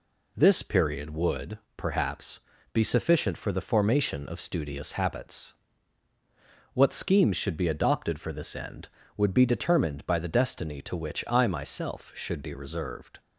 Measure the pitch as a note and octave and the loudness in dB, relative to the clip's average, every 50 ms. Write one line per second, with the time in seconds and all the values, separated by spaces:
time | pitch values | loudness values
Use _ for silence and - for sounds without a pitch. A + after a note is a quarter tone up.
0 | _ _ _ _ _ _ _ G#2+ B2+ F#3+ F#3+ - - _ - F#2+ E2 D2+ D2 C#2+ | _ _ _ _ _ _ _ 6 6 6 6 4 -2 _ 2 2 2 2 -2 -4
1 | D2 D2+ D2+ D#2 E2+ E2+ D2 C2 C#2 - G#2+ - _ _ _ - - E2 D2+ D#2 | -6 -6 -2 0 0 0 0 0 -4 -8 -10 -12 _ _ _ -6 -6 -2 0 0
2 | D2+ C#2 C#2+ - - - - - _ _ _ _ _ _ _ A2 G#2+ - - A#2 | -2 -2 -4 -6 -8 -8 -8 -10 _ _ _ _ _ _ _ 2 2 4 2 2
3 | - - E3+ D3+ - G#2 E2 - - G#2+ F2+ F2+ - - - G#2+ G2+ G#2 B2 D3 | 4 4 2 4 2 -2 -4 -2 -4 -2 -2 -2 -2 2 2 2 4 4 2 2
4 | - - - C#2+ C#2+ - E2+ - - - - E2+ D2+ C#2+ C#2 C2+ - - - - | 0 -2 -4 -6 -6 -8 -6 -6 -6 -4 -4 -4 -4 -4 -6 -4 -6 -4 -2 0
5 | F#2+ F2+ - B1 - - - - - - _ _ _ _ _ _ _ _ _ _ | 0 0 -2 -4 -8 -8 -8 -8 -8 -10 _ _ _ _ _ _ _ _ _ _
6 | _ _ _ _ _ _ _ _ _ _ - _ _ _ _ B2 C3+ C3+ - - | _ _ _ _ _ _ _ _ _ _ -20 _ _ _ _ 4 4 4 4 0
7 | - - F#3+ G#3 F3 A2 F2+ - - G2+ E2 D#2+ F2+ E2+ D#2 D2 - B2 C#3+ - | 2 4 6 6 6 6 4 2 0 -2 0 0 0 0 0 2 2 0 0 0
8 | - - D#2+ D2 - E2 D2 D2 C#2+ - - - - - - - - - _ _ | 0 -4 -4 -4 -6 -8 -6 -4 -6 -4 -6 -6 -8 -10 -12 -14 -16 -18 _ _
9 | - _ _ - G#2 G2 F#2 B2 B2+ B2 A#2+ A#2 - - F3 D#3 F#2+ D#2 C#2+ C#2+ | -20 _ _ 0 0 4 6 4 4 4 4 0 2 2 2 2 2 0 -2 -6
10 | - - F2 E2+ D#2+ E2+ - A#2+ C3 - - - F2 D#2 D2 C#2+ - - - E2+ | -2 -2 -2 -2 -2 0 0 2 2 2 -2 -4 -4 -6 -6 -8 -6 -6 -6 -4
11 | D#2+ D2+ - - - - A#2+ B2 B2 A2 E2+ C#2+ C#2 - - - E3+ C#3 - - | -4 -4 -6 -6 -4 0 0 2 2 2 -2 -4 -4 -4 -4 -4 -4 -6 -6 -10
12 | - - - - - - F#2 D2+ C#2 D2 C#2+ C2+ C#2 C2+ D#2+ E2+ D2+ C2 A#1+ A1 | -14 -16 -12 -10 -6 -4 -4 -4 -4 -8 -8 -8 -8 -6 -4 -4 -4 -4 -6 -10
13 | - - - - _ _ _ | -12 -18 -20 -20 _ _ _